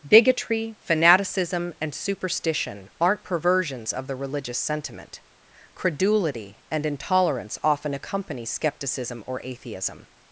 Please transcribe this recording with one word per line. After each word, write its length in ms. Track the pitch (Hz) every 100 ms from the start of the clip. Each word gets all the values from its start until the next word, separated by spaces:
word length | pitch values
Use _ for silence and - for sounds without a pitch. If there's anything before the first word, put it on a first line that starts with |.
| 143
Bigotry, 680 | 214 233 247 - 226 226 214
fanaticism, 920 | - 156 165 185 196 - 175 175 175 -
and 140 | 156
superstition 960 | - - 196 180 - 165 151 - 101 95 _
aren't 240 | 175 208
perversions 680 | - 170 175 185 160 127 110
of 160 | - 135
the 80 | 131
religious 420 | 135 143 135 120
sentiment; 600 | - 151 147 98 - - - _ _ - -
credulity 920 | - 180 143 196 214 170 120 101 - _
and 160 | 156 151
intolerance 720 | 147 - 185 180 131 101 -
often 300 | 151 147 147
accompany 520 | 139 - 196 190 131 113
skepticism 800 | - 156 - - - 120 120 -
or 160 | 127
atheism. 640 | 127 123 123 95 - 80 - _ _